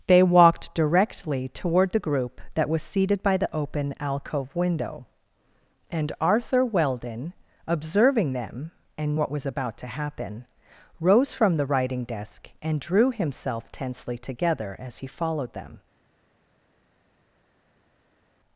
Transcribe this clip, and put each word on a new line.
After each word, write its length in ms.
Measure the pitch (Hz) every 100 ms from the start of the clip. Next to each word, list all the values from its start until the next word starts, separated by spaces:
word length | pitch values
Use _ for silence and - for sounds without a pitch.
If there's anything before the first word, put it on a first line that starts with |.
| -
They 160 | 180
walked 500 | 185 175 170 - -
directly 720 | - 156 175 220 - 160 135 131
toward 420 | - 180 170 185
the 80 | 220
group 420 | 160 143 123 - -
that 140 | - 139
was 140 | 156
seated 380 | - 196 190 202
by 160 | 202 185
the 120 | 185
open 400 | 156 147 151 143 -
alcove 560 | 143 139 - 147 135
window, 500 | 170 180 160 113 - - _ _ _ _ _ _ _ _
and 200 | 165 151 -
Arthur 460 | 165 220 - 254
Weldon, 680 | 254 202 147 123 123 113 156 - _ _ -
observing 680 | 165 156 196 247 254 151
them 380 | 127 113 - 160 _ _ -
and 200 | 151 151
what 140 | 151
was 160 | 147 139
about 300 | 123 127 -
to 80 | 123
happen, 600 | 123 147 - 101 107 - _ _ - - -
rose 340 | 165 214 277
from 220 | - 202 160
the 100 | 135
writing 380 | 139 127 127
desk 460 | 120 107 107 - - -
and 200 | 160 151
drew 300 | - 190 262
himself 600 | 233 156 - 135 113 -
tensely 480 | - 127 123 - 123
together 560 | - 123 170 147 104 98
as 200 | 127 -
he 80 | 131
followed 460 | - 160 156 123
them. 280 | - - 110 _ _ _ _ _ _ _ _ _ _ _ _ _ _ _ _ _ _ _ _ _ _ _ _ _ _ _